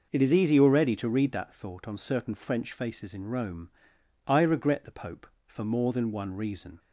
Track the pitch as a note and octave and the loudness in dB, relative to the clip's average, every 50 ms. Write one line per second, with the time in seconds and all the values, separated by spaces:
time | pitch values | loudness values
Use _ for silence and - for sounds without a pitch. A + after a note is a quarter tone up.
0 | _ _ - C#3 C3+ B2+ D3+ F#3+ F#3+ D3 D3+ C#3 C#3 C#3 C3+ D3 D#3+ C3+ A2 - | _ _ 2 2 4 4 6 4 4 6 6 8 8 8 6 6 4 2 0 -2
1 | - A#2 A2+ C3+ C#3 C#3+ - G2 - _ - - - G2 F2+ F#2 - A2+ G2+ G2 | -2 0 2 2 0 0 -2 -6 -8 _ -14 -14 -12 -12 -12 -12 -10 -10 -10 -10
2 | - - C#3 B2 - - G#2+ - - - B2+ A2+ - - - - B2+ A#2 A2 - | -6 -4 -4 -4 -4 -6 -8 -8 -4 -4 -4 -4 -4 -8 -10 -8 -8 -8 -8 -10
3 | - F#2+ F#2+ G2 F#2+ G#2+ B2 B2+ A#2 G2 F2 E2+ E2+ - _ _ _ _ _ _ | -14 -12 -12 -10 -8 -6 -4 -4 -4 -6 -8 -10 -12 -16 _ _ _ _ _ _
4 | _ _ _ _ _ - C3+ D3+ E3+ D#3+ D#3+ D#3 - C#3+ C#3+ - _ - _ - | _ _ _ _ _ 2 4 4 4 4 2 2 2 0 0 0 _ -18 _ -14
5 | - F2 - - - _ _ _ _ _ - - A2 G#2+ A2+ A#2+ B2 B2 A#2+ B2 | -12 -12 -14 -14 -18 _ _ _ _ _ -10 -6 -4 -2 0 0 0 0 0 -2
6 | A#2+ A2 G#2 G#2 G2 G2 F#2 G2 A2 G#2+ G2 F2 - G#2+ G#2 - _ _ | -2 -2 -4 -6 -8 -8 -6 -6 -6 -6 -8 -8 -12 -18 -20 -20 _ _